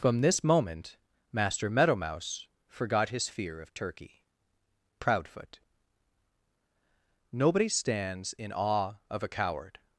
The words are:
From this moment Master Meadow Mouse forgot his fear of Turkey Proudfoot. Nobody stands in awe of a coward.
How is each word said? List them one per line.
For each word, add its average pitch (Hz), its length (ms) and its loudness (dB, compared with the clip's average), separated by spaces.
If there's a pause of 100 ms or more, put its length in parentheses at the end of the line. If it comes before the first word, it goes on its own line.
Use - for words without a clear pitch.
From 120 200 2
this 160 220 2
moment 120 540 0 (340)
Master 104 380 0
Meadow 135 260 4
Mouse 80 520 -8 (200)
forgot 107 420 0
his 120 200 -4
fear 82 320 -8
of 80 140 -16
Turkey - 480 -10 (760)
Proudfoot. - 600 -2 (1700)
Nobody 170 380 4
stands 95 640 -2
in 107 180 -10
awe 104 420 2 (180)
of 104 120 -4
a 101 40 -4
coward. 90 520 -4 (180)